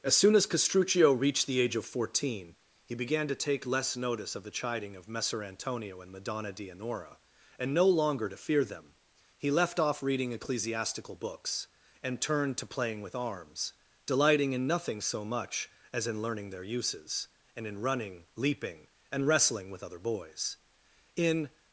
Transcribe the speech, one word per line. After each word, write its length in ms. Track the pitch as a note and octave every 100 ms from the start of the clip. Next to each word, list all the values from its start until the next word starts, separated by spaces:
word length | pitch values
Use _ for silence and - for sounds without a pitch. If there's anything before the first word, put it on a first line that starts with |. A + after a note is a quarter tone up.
As 140 | - -
soon 160 | G3+
as 120 | G#3+ -
Castruccio 640 | D#3+ - F#3+ F#3 F3+ D3+
reached 320 | B2+ C#3 C3+
the 140 | - B2+
age 160 | B2
of 100 | A2+
fourteen 680 | - B2+ A2 - C#3+ G#2+ F2 - _ _ _
he 80 |
began 320 | A#2+ B2 D3+ D3+
to 80 |
take 320 | C#3 D3+ C3+ C3
less 280 | C3 B2
notice 400 | B2 B2 A2+ F#2+
of 80 | G#2+
the 80 | G2+
chiding 440 | - B2 A#2 G2+
of 120 | F#2+ F#2
Messer 360 | A2+ - A2+
Antonio 580 | G2+ F#2+ C#3 B2 G#2 F#2
and 100 | F#2
Madonna 400 | F#2+ G#2 A2 G#2+
Dianora 680 | F#2+ G2 F2+ A2+ G#2+ D#2 D2 _ _ - -
and 120 | B2+
no 140 | D3 F#3+
longer 400 | E3+ D3+ C3+ G#2
to 80 |
fear 300 | F#2 - D3
them; 300 | A#2 F2 - _ _ _ _ _
he 140 | C#3+
left 280 | D3 F3 -
off 220 | D3+ C#3
reading 300 | C#3 C3+ B2+
ecclesiastical 840 | A#2 - A#2+ A2+ A2+ A2+ - G#2+
books, 560 | F2+ A2 E2 - - - _ _ _
and 200 | C3 B2+
turned 360 | - D3+ C#3+ B2+
to 80 |
playing 360 | A#2+ - A#2+ G#2+
with 120 | G2+
arms, 600 | B2 A#2+ F#2+ D#2+ - - _ _ _
delighting 480 | - C3+ D3 D3+ C#3
in 140 | B2+ C3
nothing 340 | E3+ - G#2+
so 240 | - A2
much 440 | G#2 A#2+ G2 - - _ -
as 160 | B2 A2+
in 140 | G#2+
learning 300 | A2+ A2 G2+
their 120 | F#2
uses, 640 | F#2+ A#2+ A#2 E2 D#2 - - _ _ -
and 100 | A2
in 140 | G2+
running, 420 | B2 C3 G#2 F2+ E2+
leaping, 540 | - C#3 C#3+ G2+ D#2+ - _ _
and 140 | C#3
wrestling 460 | C#3 D#3 - A2 F#2+
with 120 | F#2
other 140 | F#2 F2
boys. 600 | A2 G#2+ D#2+ D2+ - - _ _ _ _ _
In 360 | - E3+ D#3+ D3 _ _